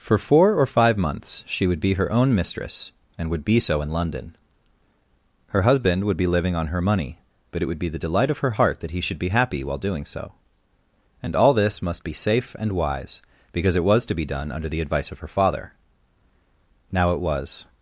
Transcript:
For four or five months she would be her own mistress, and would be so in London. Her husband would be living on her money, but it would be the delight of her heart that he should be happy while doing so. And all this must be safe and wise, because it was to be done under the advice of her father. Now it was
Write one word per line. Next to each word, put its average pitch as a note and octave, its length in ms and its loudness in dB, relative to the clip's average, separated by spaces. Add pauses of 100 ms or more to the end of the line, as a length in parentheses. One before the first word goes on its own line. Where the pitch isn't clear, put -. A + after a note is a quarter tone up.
For A2 160 4
four F3 420 4
or C#3 60 6
five A#2 320 4
months - 480 -4
she - 220 -2
would F2 120 0
be F#2+ 140 2
her F2+ 180 0
own B2+ 220 4
mistress, - 580 -4 (280)
and E2 100 -4
would D#2+ 160 -4
be A2+ 140 4
so D#2 240 0
in D2 80 -4
London. D#2+ 440 -4 (1120)
Her G2 160 0
husband G#2 420 2
would G2 100 0
be F2+ 100 2
living F2 300 2
on D#2+ 120 -2
her F2 120 -4
money, F2 400 -2 (320)
but E2+ 100 -4
it E2 40 0
would D#2+ 120 -4
be E2+ 120 -4
the D#2 160 -6
delight G2+ 240 0
of D3 80 -4
her B2+ 140 -2
heart G2+ 280 0
that D#2+ 140 -8
he F2 80 -4
should F2 180 -6
be F2+ 120 -2
happy G#2+ 340 0
while C#2 120 -4
doing D#2 300 -4
so. - 280 -10 (840)
And - 140 -6
all A#2 180 6
this G#2 300 2
must F2 220 -4
be D#2+ 80 -6
safe A2+ 480 -2
and G#2+ 120 -2
wise, D2 500 -4 (300)
because F2 220 0
it E2+ 100 2
was G#2+ 220 4
to G2+ 80 -4
be D#2+ 100 -2
done C#2+ 280 -6
under D#2 160 -6
the D#2 120 -4
advice D2+ 300 -2
of - 80 -14
her - 80 -12
father. E2 480 -2 (1160)
Now F2+ 200 2
it D#2+ 80 -2
was D2 460 -4 (160)